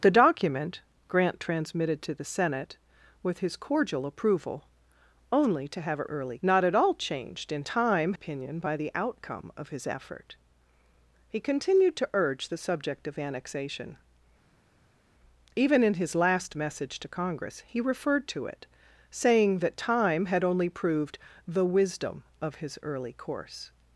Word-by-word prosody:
The 200 - +10
document 185 - +5 0.3
Grant 180 -1 +3
transmitted 160 -2 -2
to 155 - -5
the 145 - -10
Senate 150 -5 -2 0.4
with 180 -2 -2
his 180 -1 -2
cordial 285 - -1
approval, 190 +4 -1 0.6
only 195 - +3
to 180 +5 -8
have 155 -3 -3
it - - -4
early. 130 -6 -6
Not 190 0 +6
at 180 +2 +3
all 385 +1 +6
changed 305 - -6
in 145 -2 -3
time 200 -6 +2
opinion 155 -4 -8
by 155 -3 -2
the 150 0 -4
outcome - - -5
of - - -11
his - - -8
effort, - - -9 0.9
he 220 - -4
continued 360 - +4
to 265 - -1
urge 140 -9 +1
the 170 - -4
subject 155 -4 -4
of 150 - -8
annexation. 140 0 -7 1.6
Even 270 +1 +6
in 210 -2 +5
his 175 -2 -2
last 180 0 +3
message 150 -2 -5
to 140 - -11
Congress 175 -4 -5
he 235 0 -4
referred 270 +2 +1
to - - -5
it, - - -11 0.4
saying 215 -6 +5
that 170 -1 -1
time 200 -6 +2
had 180 -1 +2
only 180 -1 +2
proved 155 -5 -1 0.3
the 185 +2 +2
wisdom 190 0 +1 0.2
of 155 -1 -5
his 150 -4 -9
early 130 -5 -6
course. - - -10
175 Hz, 150 wpm, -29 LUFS, 150-205 Hz, 1.6 s, The